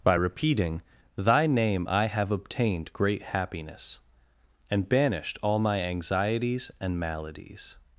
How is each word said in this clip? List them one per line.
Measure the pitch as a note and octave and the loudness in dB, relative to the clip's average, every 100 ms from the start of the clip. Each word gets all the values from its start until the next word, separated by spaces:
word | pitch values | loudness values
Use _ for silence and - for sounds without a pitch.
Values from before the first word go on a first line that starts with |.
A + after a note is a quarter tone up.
By | - | 4
repeating | F#2 F2+ - D#3 B2 F2 E2 - - _ - | 4 2 0 0 2 0 -2 -8 -20 _ 0
Thy | G2+ B2+ D#3+ | 4 4 4
name | B2 A2 F#2+ F2+ | 4 4 2 2
I | G2 | 0
have | G#2+ G#2 G2+ | 2 0 0
obtained | G2+ - - A#2 F2 D#2 | 0 -2 -2 0 0 -6
great | - G2+ G#2 | -2 0 0
happiness, | - F#2+ F2+ E2 D#2 - - - _ _ _ _ _ _ _ | -4 -4 -4 -8 -10 -10 -12 -12 _ _ _ _ _ _ _
and | G2+ F#2 | -2 2
banished | B2+ C#3+ E2+ - - | 4 4 0 -6 -4
all | G#2 G#2+ | 0 2
my | G#2+ G2+ | 2 0
anxieties | F2+ F2+ E2+ F#2+ G#2 A#2 A#2+ B2 - - | -2 -4 -2 0 0 0 -2 -4 -8 -6
and | F#2+ F2 | -4 -2
maladies. | E2 D#2+ D#2 D#2 - G#2 - - _ | -4 -6 -8 -12 -16 -16 -16 -18 _